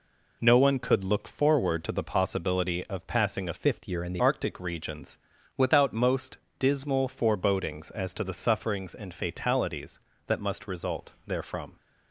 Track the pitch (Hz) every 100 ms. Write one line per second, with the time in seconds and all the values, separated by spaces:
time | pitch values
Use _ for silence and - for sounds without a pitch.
0 | _ _ _ _ 117 123 139 139 - 110
1 | 95 104 - - 147 151 92 82 - 92
2 | 85 98 92 92 87 92 90 87 - 95
3 | - 120 107 - 90 - 147 - - 87
4 | 87 90 123 - 107 - 90 85 - 76
5 | 71 - _ _ _ - 131 143 139 113
6 | 123 131 - - _ _ 131 143 143 135
7 | 131 - 113 104 101 98 85 76 - -
8 | 95 - 92 90 - 110 113 101 92 -
9 | 98 - 90 - 123 127 90 78 69 -
10 | _ _ - 98 101 95 - 90 92 80
11 | - _ - 90 - 85 73 - _ _
12 | _